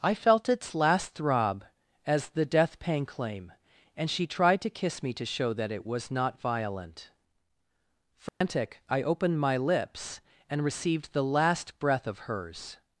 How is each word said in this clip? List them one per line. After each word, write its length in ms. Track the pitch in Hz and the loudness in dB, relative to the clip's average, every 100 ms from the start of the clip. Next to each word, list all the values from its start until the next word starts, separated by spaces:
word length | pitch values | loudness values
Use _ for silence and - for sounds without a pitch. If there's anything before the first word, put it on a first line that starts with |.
I 120 | 165 | 0
felt 340 | 208 233 226 - | 2 6 6 4
its 240 | 247 - | 0 0
last 400 | 160 156 185 - | 2 4 4 0
throb, 500 | - 151 127 107 98 - _ _ _ - | -4 2 4 2 0 -10 _ _ _ 0
as 220 | 147 - | 0 0
the 160 | 160 | -2
death 340 | 147 156 165 - | 2 4 2 0
pang 260 | - 151 | -2 -2
claim, 460 | 139 - 117 101 87 - _ _ _ | -2 -4 -6 -6 -12 -20 _ _ _
and 140 | - 156 | -6 -4
she 160 | - | -2
tried 340 | 170 - 175 190 | -4 4 4 4
to 80 | 220 | 0
kiss 340 | - 180 - | -2 -4 -2
me 100 | 135 | -6
to 140 | 120 120 | -6 -6
show 260 | - 123 | -2 -2
that 180 | 110 107 | 0 -4
it 140 | 104 | -4
was 240 | 107 120 - | -4 -6 -4
not 300 | 131 127 - | -2 -2 -2
violent. 720 | 127 117 107 95 85 80 - _ _ _ _ _ _ _ _ _ _ | -2 0 -2 -6 -10 -16 -20 _ _ _ _ _ _ _ _ _ _
Frantic, 680 | _ - _ 185 151 110 - - | _ -14 _ -4 -2 -4 -8 -4
I 140 | 135 | -2
opened 360 | 143 165 180 160 | 0 0 0 2
my 180 | 143 131 | 0 0
lips, 600 | 139 175 - - - - _ _ _ | 0 0 -2 -10 -14 -14 _ _ _
and 140 | 147 | -2
received 500 | 147 - 175 160 - | -2 -2 -2 -2 -2
the 100 | 147 | -2
last 540 | 135 147 160 175 - _ | 0 2 2 0 -6 _
breath 300 | 143 131 - | 0 0 -2
of 120 | 104 | -8
hers. 580 | - 104 85 82 - - _ _ | -6 -6 -6 -12 -16 -18 _ _